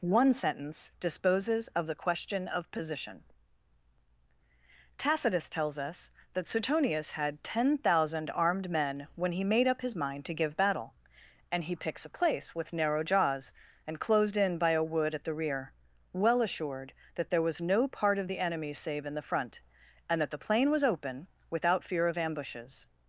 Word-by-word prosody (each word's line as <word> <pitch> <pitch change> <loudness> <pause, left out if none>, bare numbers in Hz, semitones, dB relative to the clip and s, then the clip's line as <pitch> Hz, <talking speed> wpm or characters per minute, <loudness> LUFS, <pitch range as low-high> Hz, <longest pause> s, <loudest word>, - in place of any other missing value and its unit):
One 230 +9 +6
sentence 150 - 0
disposes 195 +6 +2
of 170 - 0
the 160 - -3
question 180 +4 -2
of 175 -1 -4
position. 155 -4 -5 1.7
Tacitus 285 - +2
tells 150 -2 -2
us 145 +5 -3 0.2
that 185 -2 -3
Suetonius 225 - +2
had 150 -1 -3
ten 260 +6 +2
thousand 160 - +2
armed 180 +3 +1
men 145 -4 -2
when 180 0 -2
he 185 +3 -2
made 220 +6 +4
up 255 0 +1
his 250 -3 -2
mind 140 -3 -4
to 170 - -3
give 155 -2 -1
battle, 195 +1 +1 0.6
"and 175 -2 -1
he 180 +2 -3
picks 160 -1 -3
a - - -6
place 345 - -1
with 165 0 -6
narrow 155 -1 +1
jaws 140 -7 +2 0.3
and 155 0 -7
closed 210 -1 +3
in 190 -4 +2
by 165 -1 +3
a 160 -1 +3
wood 160 -1 0
at 150 - -5
the 160 - -3
rear, 145 -4 -3 0.4
well 230 +6 +4
assured 140 - -3 0.2
that 170 - -4
there 170 -2 +3
was 165 +1 0
no 195 +10 +3
part 205 -6 +1
of 195 -2 -2
the 190 0 -5
enemy 165 -4 -2
save 150 0 +1
in 145 0 -7
the 150 - -6
front, - - -2 0.5
and 165 -2 +1
that 150 - 0
the 150 - -6
plain 230 - +3
was 300 -1 +2
open, 145 - -1 0.2
without 170 +2 +2
fear 170 -2 +1
of 170 0 -2
ambushes." 140 -6 -4
170 Hz, 175 wpm, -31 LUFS, 155-195 Hz, 1.7 s, One